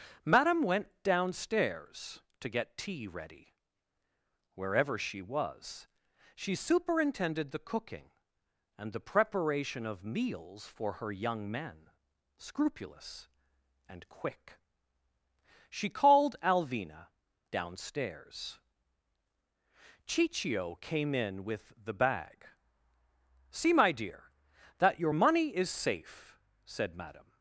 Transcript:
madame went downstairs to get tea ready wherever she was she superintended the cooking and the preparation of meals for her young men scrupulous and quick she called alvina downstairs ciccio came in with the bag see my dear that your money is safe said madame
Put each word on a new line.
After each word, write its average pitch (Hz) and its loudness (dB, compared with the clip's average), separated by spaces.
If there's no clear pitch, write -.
madame 302 6
went 196 0
downstairs 180 -2
to 123 -6
get 113 -4
tea 151 -8
ready 80 -12
wherever 104 0
she - -6
was 95 -8
she 196 -4
superintended 269 0
the - -8
cooking 82 -8
and 107 -8
the 113 -6
preparation 151 0
of 101 -6
meals 104 -6
for 104 -4
her 107 -4
young 104 -2
men 107 -8
scrupulous - -6
and 90 -16
quick - -10
she - -4
called 285 6
alvina 120 0
downstairs 90 -8
ciccio 107 0
came 147 -2
in 98 -2
with 107 -6
the 110 -8
bag 107 -2
see - 2
my 226 8
dear 110 -8
that 190 6
your 160 2
money 277 4
is 180 0
safe - -4
said 92 -4
madame 78 -14